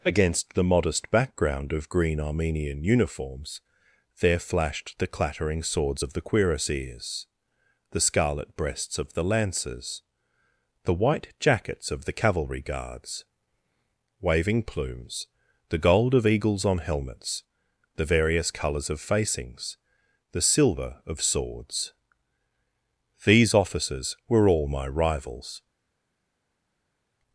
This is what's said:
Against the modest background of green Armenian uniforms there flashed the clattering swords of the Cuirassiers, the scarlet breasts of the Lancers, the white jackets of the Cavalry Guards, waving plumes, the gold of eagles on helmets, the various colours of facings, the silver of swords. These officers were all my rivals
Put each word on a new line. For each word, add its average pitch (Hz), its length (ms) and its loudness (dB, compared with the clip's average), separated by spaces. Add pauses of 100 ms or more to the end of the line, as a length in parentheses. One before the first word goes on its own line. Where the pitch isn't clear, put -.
Against 90 520 2
the 95 80 4
modest 87 480 2
background 73 600 0
of 78 180 -4
green 80 300 2
Armenian 76 640 -2
uniforms 73 760 -2 (580)
there 87 200 4
flashed - 580 -4
the - 80 -2
clattering 80 560 -4
swords 71 420 -2
of 71 120 -6
the - 80 -4
Cuirassiers, 69 1040 -2 (640)
the - 100 -4
scarlet 73 540 -2
breasts - 420 -6
of 73 160 -6
the 82 120 -2
Lancers, 95 760 -4 (840)
the 92 80 0
white 113 360 0 (120)
jackets - 500 0
of 69 140 -8
the - 80 -4
Cavalry 73 480 0
Guards, 62 640 -10 (960)
waving 90 420 2
plumes, 62 640 -8 (420)
the 82 100 -2
gold 104 360 6
of 113 100 4
eagles 107 400 2
on 95 140 2
helmets, 71 640 -6 (540)
the 80 80 -2
various 80 460 2
colours 73 380 -4
of 78 120 -6
facings, - 760 -4 (540)
the 87 100 -4
silver 67 680 2
of 80 140 -8
swords. 60 720 -6 (1300)
These 110 280 8
officers 87 640 0 (140)
were 110 180 6
all 78 220 4
my 67 180 -4
rivals 69 760 -2 (1700)